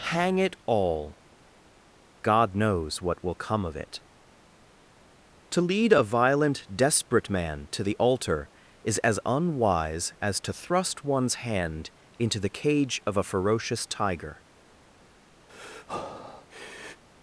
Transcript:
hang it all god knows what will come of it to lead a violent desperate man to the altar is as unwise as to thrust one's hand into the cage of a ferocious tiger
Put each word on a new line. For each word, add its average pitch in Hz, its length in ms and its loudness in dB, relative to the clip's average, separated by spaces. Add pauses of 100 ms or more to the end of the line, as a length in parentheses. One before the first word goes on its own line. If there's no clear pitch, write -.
hang 180 380 2
it 190 260 0
all 85 540 0 (1040)
god 110 320 4
knows 95 440 0
what 87 240 -2
will 87 120 -4
come 107 280 -2
of 80 120 -4
it - 260 -12 (1500)
to 180 100 2
lead 196 320 4
a - 100 6
violent 131 720 2
desperate 120 540 2
man 80 440 -4
to - 100 -6
the 98 180 -2
altar 98 500 2 (340)
is 107 160 0
as 110 260 2
unwise 104 960 0
as 101 200 -2
to - 120 -4
thrust - 500 -4
one's 135 380 0
hand 87 480 -4 (280)
into 113 220 0
the 98 160 -2
cage 147 500 0
of 98 120 0
a 92 60 2
ferocious 107 640 -2
tiger 85 600 -4 (2750)